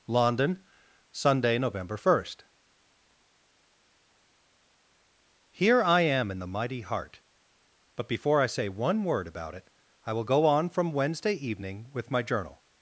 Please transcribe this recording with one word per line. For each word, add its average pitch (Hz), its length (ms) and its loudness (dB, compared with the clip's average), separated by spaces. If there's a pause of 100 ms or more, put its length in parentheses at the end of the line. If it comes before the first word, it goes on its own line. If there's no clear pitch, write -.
LONDON, 123 560 2 (480)
Sunday, 123 480 2
November 104 380 -4
first. 123 500 0 (3000)
Here 233 320 2
I 175 200 4
am 135 280 2
in 95 80 -6
the 90 80 -6
mighty 117 360 -6
heart, 101 400 -8 (760)
but 120 120 -6
before 147 320 0
I 131 60 4
say 113 220 -4
one 135 360 -2
word 120 220 -2
about 82 300 -12
it - 140 -18 (360)
I 113 60 -4
will 113 120 -4
go 139 220 2
on 151 240 2
from 175 240 -2
Wednesday 156 400 -2
evening 107 580 -8
with 123 200 -8
my 123 100 0
journal. 110 400 -6 (200)